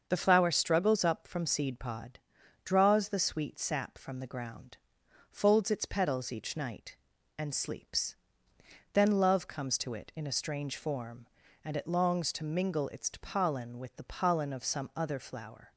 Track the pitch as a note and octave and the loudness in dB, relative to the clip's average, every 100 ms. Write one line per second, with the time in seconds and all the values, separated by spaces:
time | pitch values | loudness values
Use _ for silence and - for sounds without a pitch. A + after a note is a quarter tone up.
0 | _ F3+ - F#3 F3 - - E3 G3 A3 | _ 0 6 6 6 0 2 4 4 4
1 | E3+ D#3 - F3 E3+ - C#3 B2 B2+ A2+ | 2 0 -4 -4 -2 -2 -2 -4 -6 -6
2 | B2 - _ _ _ _ - F#3+ G3 G#3+ | -10 -18 _ _ _ _ 0 4 6 4
3 | G3 F#3+ - - D3+ - - D3 A2+ - | 2 -2 -2 -2 -4 -6 -4 -4 -6 -10
4 | - C3 C3 B2+ A#2 A#2 B2+ - _ _ | -10 -8 -6 -6 -8 -10 -18 -20 _ _
5 | _ _ _ - G#3 G#3+ G#3 A3 - G3+ | _ _ _ 2 6 6 4 -4 -2 0
6 | F3 C3 B2+ A2+ - D#3+ C3 G2+ - - | 0 0 -4 -8 -6 -4 -6 -6 -16 -20
7 | _ _ _ - D3+ - - A2 _ - | _ _ _ -8 -6 -4 -4 -6 _ -4
8 | - - _ _ _ _ - - _ G3+ | -4 -10 _ _ _ _ -20 -20 _ 4
9 | G#3 G3+ F#3+ F#3+ - - C3+ - B2+ A2 | 6 6 6 4 0 -8 -4 -4 -4 -6
10 | - - D3 - - C#3+ C#3+ - D#3 C#3 | -8 -8 -4 -4 -4 -4 -4 -4 -4 -4
11 | A#2 A#2+ A#2 _ _ _ D#3 D3 - F3 | -6 -12 -20 _ _ _ -6 -6 0 2
12 | F3+ F3+ E3 - D3+ E3 F#3+ D#3 C#3 - | 2 2 -2 -4 -2 0 0 0 -2 -4
13 | - - - G3+ F3+ C3+ A#2 A#2+ B2+ - | -10 -10 -6 0 0 0 -6 -10 -12 -12
14 | C3 - F3+ E3+ C#3+ C3+ - C#3+ C3+ - | -14 0 2 2 0 -4 -4 -4 -4 -4
15 | D#3 C#3 - B2 A2 A2 - | -4 -4 -6 -10 -10 -16 -20